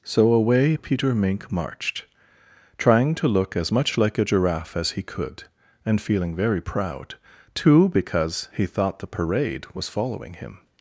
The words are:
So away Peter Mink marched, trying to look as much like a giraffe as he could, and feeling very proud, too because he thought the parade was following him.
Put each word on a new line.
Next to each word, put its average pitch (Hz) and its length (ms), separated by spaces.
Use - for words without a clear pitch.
So 117 300
away 123 440
Peter 131 360
Mink 98 380
marched, - 540
trying 127 380
to 160 120
look 95 280
as 87 180
much 123 260
like 107 200
a 110 80
giraffe 87 520
as 85 140
he 98 120
could, - 400
and 110 160
feeling 87 340
very 98 260
proud, 85 560
too 165 340
because 87 640
he 98 140
thought 98 320
the - 80
parade 90 680
was 92 160
following 104 460
him. - 240